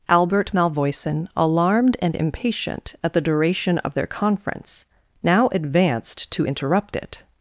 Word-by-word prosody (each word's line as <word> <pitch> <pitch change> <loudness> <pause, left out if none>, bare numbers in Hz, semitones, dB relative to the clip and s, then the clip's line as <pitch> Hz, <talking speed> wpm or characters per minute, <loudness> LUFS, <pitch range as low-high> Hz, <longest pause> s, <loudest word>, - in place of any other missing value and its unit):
Albert 180 +3 +4
Malvoisin, 155 -2 0
alarmed 185 +10 +3
and 170 -2 0
impatient 210 - -3
at 165 - -1
the 170 - +3
duration 165 +3 +1
of - - -6
their 135 - -1
conference, 205 -2 -3 0.4
now 255 +1 +5
advanced 160 - 0
to - - 0
interrupt 150 +10 -1
it. - - -8
170 Hz, 130 wpm, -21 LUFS, 155-200 Hz, 0.4 s, now